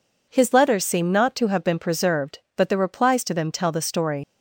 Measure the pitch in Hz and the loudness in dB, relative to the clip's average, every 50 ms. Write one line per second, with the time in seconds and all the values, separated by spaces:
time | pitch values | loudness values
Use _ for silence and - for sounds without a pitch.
0 | _ _ _ _ _ _ - 262 254 - - 254 285 285 226 190 - - - 175 | _ _ _ _ _ _ 2 2 2 4 6 4 4 4 2 -2 -2 -2 -2 0
1 | 170 175 185 202 233 262 _ - 240 202 196 180 - 180 170 165 - 180 165 - | 0 2 2 2 2 0 _ -2 -2 0 -2 -2 0 -2 -4 -2 -4 -4 -4 0
2 | 196 180 170 147 139 143 - - _ _ _ - 185 - 208 190 190 180 - - | 0 0 0 0 -4 -6 -10 -20 _ _ _ -2 0 0 0 -2 -2 -4 -2 0
3 | 247 254 262 247 - - 175 170 156 160 - - 190 165 156 165 151 - - 175 | 0 2 2 0 -2 -4 -4 -4 -4 -4 -4 -4 -4 -2 -2 -4 -6 -4 -4 -2
4 | 165 156 147 143 143 _ _ _ | -2 -2 -4 -6 -8 _ _ _